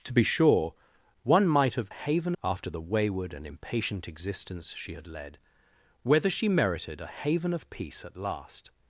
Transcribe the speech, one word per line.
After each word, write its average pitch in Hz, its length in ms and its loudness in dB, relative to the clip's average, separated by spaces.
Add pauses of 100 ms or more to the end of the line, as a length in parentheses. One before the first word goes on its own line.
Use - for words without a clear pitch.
To - 80 -6
be 120 100 8
sure, 104 500 4 (500)
one 180 240 6
might 143 280 4
have 117 180 -4
haven, 170 540 -2
after 90 280 -2
the 80 100 -6
wayward 95 520 0
and 71 140 -10
impatient 95 600 -4
existence 85 680 -8
she - 220 -10
had 80 120 -14
led, 76 320 -12 (640)
whether 151 280 4
she 214 180 0
merited 90 520 0
a 78 60 -8
haven 165 460 -2
of - 160 -6
peace - 360 -10
at 87 120 -14
last. 90 540 -8 (180)